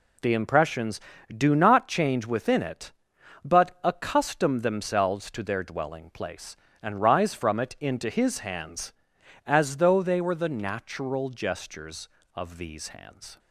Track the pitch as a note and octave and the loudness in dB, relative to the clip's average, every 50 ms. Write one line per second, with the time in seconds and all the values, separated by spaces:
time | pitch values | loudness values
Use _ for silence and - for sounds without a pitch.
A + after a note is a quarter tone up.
0 | _ _ _ _ - A#2+ A#2 A2+ G#2+ - C3+ D3 E3 - - - A2+ A2 G#2 - | _ _ _ _ 0 2 2 2 0 4 4 4 4 4 0 -6 -4 -6 -6 -10
1 | - - - - - _ A2+ A2 C3+ D3 D3 D3 E3+ G#3 B3 C4 - - - - | -14 -20 -20 -20 -18 _ -4 2 4 4 6 6 8 8 6 6 4 -2 -2 -2
2 | D#3+ C#3 C3 B2 G#2+ A#2 A#2+ G#2+ - - B3+ G#3 A2 E2 E2 _ - - _ _ | 0 0 0 -2 -2 -2 -4 -2 0 0 0 0 0 -4 -10 _ -16 -20 _ _
3 | _ _ _ _ _ - - - - C#3+ F3 F3 F3+ E3+ - _ - E3+ - - | _ _ _ _ _ -20 -20 -18 -2 4 6 6 6 4 -2 _ -2 -2 -2 -2
4 | - - - G3 - - - - F#3+ D3+ C3+ A#2+ A2 A#2 G#2+ G#2+ - - A2 G#2 | -10 0 0 0 0 0 -4 0 0 0 0 0 -2 -2 -2 -2 -4 0 2 2
5 | G2 F#2 G2 G2+ - - - - G#2 G2 G2+ F#2+ F2+ E2+ E2+ E2+ D#2 D2+ E2 D#2+ | 2 2 0 -4 -8 -10 -10 -8 -4 -2 -2 -2 -4 -6 -6 -6 -6 -6 -8 -14
6 | D#2+ E2+ _ - G2+ E2+ E2 - - - - _ _ _ _ _ - G#2+ G#2 G2 | -16 -18 _ -10 -10 -10 -10 -14 -16 -18 -18 _ _ _ _ _ -8 -8 -4 4
7 | G#2 A2+ C3 E3+ G#3 G#3 - - - A2 G2+ A2 B2+ - - - D3 C#3 B2+ A#2+ | 6 6 6 6 4 0 -2 0 0 0 2 0 -2 -6 -8 -6 -4 -4 -4 -2
8 | - A2 - A3 B3 C4 - - - G2+ F#2 F2 D#2 D#2+ E2+ - - - _ _ | -4 -4 0 0 0 0 -2 -4 -8 -8 -8 -8 -10 -10 -10 -12 -12 -12 _ _
9 | _ _ _ _ _ - - - _ A#2+ C#3 D#3 D#3 C3+ C#3 C#3 F3 F3 F#3 G3 | _ _ _ _ _ -20 -20 -16 _ 4 4 4 4 2 0 4 4 4 4 4
10 | F3+ F3+ F3+ F3+ F3 F3+ F3+ D#3 E3+ D#3+ C#3+ A2 G2+ G2 G2+ A2+ _ - - - | 2 0 -2 0 0 -2 -2 -2 -2 -4 -2 -2 -4 -4 -4 -6 _ -12 -10 -8
11 | C#3 C3 C3+ C3+ C3+ C3+ B2+ - A2 F#2+ F2+ - - - - - D#2 D#2+ D#2+ - | -4 -4 -4 -4 -4 -6 -6 -4 -2 -2 -2 -4 -6 -16 -14 -14 -14 -12 -14 -14
12 | - _ _ _ _ _ _ - F2+ E2+ F2 E2+ F2 D#2+ D#2 D2+ - - - - | -16 _ _ _ _ _ _ -10 -10 -10 -10 -12 -10 -10 -10 -12 -14 -14 -14 -16
13 | G1+ G1+ - _ - - - _ _ _ | -20 -20 -20 _ -20 -20 -20 _ _ _